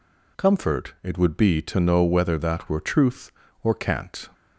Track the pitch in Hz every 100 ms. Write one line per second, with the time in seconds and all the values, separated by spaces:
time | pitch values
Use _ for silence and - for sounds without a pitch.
0 | _ _ _ - 196 196 - 69 - -
1 | 92 85 87 82 104 78 - 98 87 87
2 | 87 87 87 82 82 82 - 78 - -
3 | 131 - - _ _ _ 113 107 - 65
4 | - - - _ _